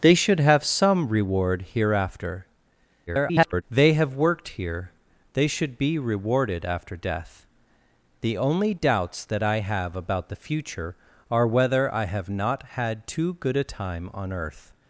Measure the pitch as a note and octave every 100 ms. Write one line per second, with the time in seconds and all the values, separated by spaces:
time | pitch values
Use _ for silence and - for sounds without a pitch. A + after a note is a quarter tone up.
0 | D#3+ F3 - F3+ C#3+ D3 - - G3 F#3+
1 | C3+ A2 F#2+ F#2+ F#2 F2+ F2+ A#2 G#2+ G#2
2 | F#2 - F2 F#2 - _ _ _ _ _
3 | - G#2+ C#3+ E3 E3 F2+ - A#2 D3+ D#3
4 | D3+ C3+ D#3+ E3+ - - F2 E2+ F#2 _
5 | _ _ _ C3 D3+ - D#3 A#2+ C3+ D#3+
6 | A#2+ G#2 G2+ C3 B2 F2 F2 F2 - E2+
7 | F#2 E2 - - _ _ _ _ _ _
8 | _ _ A2+ G#2 C3+ E3+ G#3+ F#3+ D3 A2
9 | F2+ - - G#2 G#2+ G#2+ G2 G#2 F2+ F2+
10 | F2 F#2+ - - - D3+ - - E2 -
11 | _ _ _ A#2 A#2 A#2+ B2+ C3 C3+ A2+
12 | G2 G2+ F#2 G2 G#2+ C3+ - - A#2 A2+
13 | - - E3+ F3 C3+ C3+ C3+ - F#2+ E2+
14 | F2+ G2 F#2+ F#2 D2+ - - _